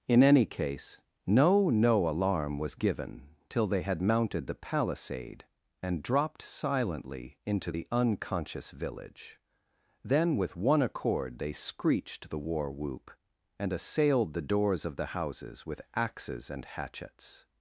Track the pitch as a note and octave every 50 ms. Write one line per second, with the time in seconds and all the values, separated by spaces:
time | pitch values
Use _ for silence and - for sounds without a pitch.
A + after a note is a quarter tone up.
0 | _ - A#2+ A#2+ C3+ C#3 C#3+ C#3 G#2+ - - - D#2+ C#2 C#2+ C#2+ - - - -
1 | _ _ _ _ _ - G#2 B2 C#3+ F3 G3 G3+ G3+ F3 B2 G#2+ A2+ A#2+ A#2 G#2
2 | F2 E2 D2+ E2 F#2+ G2 F#2+ E2 D2 D2 D2 C#2+ D2+ D2+ - - - G2+ D2+ -
3 | C2+ G1+ G#1+ A1 - D2 - _ _ _ - A#2+ A2 F#2+ G2+ F#2 E2 F#2+ F#2+ D#2
4 | F2+ G#2 A2+ A2+ A#2 G#2+ - E2+ C#2+ - D2+ _ - - - D3+ B2 F#2 C#2+ -
5 | - - - B1+ B1 A1 G#1 - - _ _ _ _ _ _ _ - F#2 F2+ D#2
6 | C#2+ - B2 C#3 D3+ D#3 _ - - - - - - C3+ C#3 C3 B2 F#2+ D#2+ C#2+
7 | - C2+ C2+ B1+ B1 C2+ - _ _ G#2+ G#2 F#2+ - F2 D#2+ E2+ - _ A#2 B2
8 | B2 A#2+ G#2+ - - - G2 F2 D#2+ - - - - - - C#2+ D#2+ C#2+ A#1+ -
9 | G1+ - - - - - - _ _ _ _ _ _ _ _ _ _ _ _ _
10 | - G2+ C3 D3+ E3 F3 D3+ G#2 F#2 E2 - F2 G2 B2 D3+ D3+ C3+ A2 _ -
11 | - B2+ G2 D2 C2+ B1+ B1 A#1 D2 D2+ D2+ - - - - - - E3 C3+ F#2+
12 | - - - - - - - D2+ D2 D#2+ E2 D#2 D2 C#2 C#2 C#2 D2 C#2+ C2 -
13 | _ - - _ _ _ _ _ _ _ _ _ G2+ F#2+ F#2 E2+ - - - -
14 | D3+ D3 C#3 B2+ A2 D#2+ D2 E2+ D2+ C2+ G#2 G#2 G#2 G#2 F#2+ E2 - E2 C#2 C#2
15 | D#2+ - - F2+ E2 D2 C2 - C#2 A1+ A1+ - - D#2 D2+ - - _ - A#2
16 | A#2 A2 _ - - - C2+ A#1 - - D2 C#2 - - - - C#2+ B1+ - -
17 | - - _ - - - - - _ _ _ _